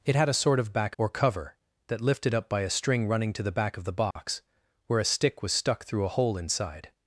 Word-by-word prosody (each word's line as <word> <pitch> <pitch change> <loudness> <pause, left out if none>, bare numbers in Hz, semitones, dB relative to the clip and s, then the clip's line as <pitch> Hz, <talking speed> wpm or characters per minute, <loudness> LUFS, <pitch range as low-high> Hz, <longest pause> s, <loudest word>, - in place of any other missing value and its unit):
It 140 - +2
had 155 0 +5
a - - +2
sort 135 0 +4
of 110 -5 -3
back, 105 0 -2
or 110 -2 +1
cover, 100 - -1 0.3
that 115 -1 -4
lifted 130 -1 +1
up 115 - -1
by 100 -1 0
a 95 - -2
string 120 -5 +2
running 110 -1 0
to 105 - -5
the 100 - -2
back 105 -2 -2
of 95 - -10
the 95 - -4
box, - - -3 0.5
where - - +2
a - - 0
stick - - +2
was - - -1
stuck - - +1
through 105 -3 -2
a 95 - -5
hole 120 -6 +1
inside. 85 -2 -3
110 Hz, 255 wpm, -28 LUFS, 100-125 Hz, 0.5 s, had